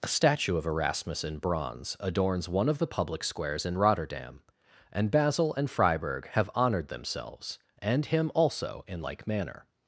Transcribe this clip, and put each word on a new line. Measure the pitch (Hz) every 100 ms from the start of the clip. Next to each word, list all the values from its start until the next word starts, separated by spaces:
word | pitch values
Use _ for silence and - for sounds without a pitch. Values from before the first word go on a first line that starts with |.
A | -
statue | - 151 147 - 85
of |
Erasmus | 78 80 73 - - 78
in | 78 78
bronze | 90 82 67 58 - -
adorns | 98 90 95 92 87
one | 90 120
of | 151
the | 165
public | - 82 80
squares | - - 76 73 87
in | 90
Rotterdam, | 104 95 76 71 62 67 _ _ _ - _
and | - 107
Basel | 151 147 147 156
and | - 143
Freiburg | - 92 80 76 67 -
have | 110 101
honored | - 127 98 71
themselves, | 64 60 - 58 - - - _ _
and | 107 131 147
him | 160 160
also, | - 160 - - - -
in | 90
like | 71 73 -
manner. | 107 76 - - _